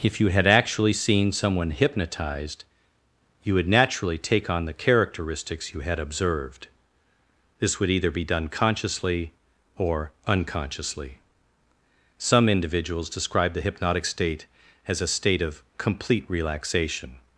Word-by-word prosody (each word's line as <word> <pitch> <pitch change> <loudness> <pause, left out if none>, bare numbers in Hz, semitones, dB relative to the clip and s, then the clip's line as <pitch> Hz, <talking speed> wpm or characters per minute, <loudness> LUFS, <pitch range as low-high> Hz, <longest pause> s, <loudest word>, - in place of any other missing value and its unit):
If 110 -1 0
you 110 -2 +4
had 95 +1 +3
actually 110 0 +6
seen 100 -1 +3
someone 95 -4 0
hypnotized, 75 -1 -2 0.8
you 100 - -1
would 90 -2 +2
naturally 110 -6 +4
take 105 +6 0
on 85 -2 -1
the 80 - -7
characteristics 80 +2 0
you - - -8
had 85 -2 -3
observed. 75 -3 -4 0.9
This - - 0
would 100 -3 +1
either 95 -2 +2
be 85 +1 -4
done 80 0 -2
consciously 95 -5 -1 0.4
or 80 -2 -2
unconsciously. 75 -7 -3 1.0
Some 120 -2 +5
individuals 85 -3 -1
describe - - 0
the - - -4
hypnotic 90 0 -2
state 80 -4 -2 0.4
as - - -2
a - - -1
state 90 -3 +2
of 75 -4 -6
"complete - - -1
relaxation." 80 -5 -3
85 Hz, 130 wpm, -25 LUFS, 80-100 Hz, 1.0 s, actually